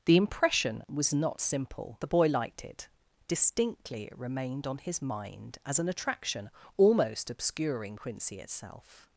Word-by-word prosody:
The 165 +1 +9
impression 205 - +2
was 145 0 +2
not 150 +2 -1
simple, 130 -5 -1
the - - -7
boy 170 -1 +5
liked 150 -4 -2
it: - - -14 0.4
distinctly 170 - +2
it - - -17
remained 130 +2 -6
on 135 +1 -5
his 175 +4 -4
mind 110 -2 -9
as 140 +2 +2
an 170 +1 -1
attraction, 185 - -4 0.3
almost 195 - +4
obscuring 120 -4 -2
Quincy 105 - -6
itself. - - -8
140 Hz, 145 wpm, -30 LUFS, 120-170 Hz, 0.4 s, The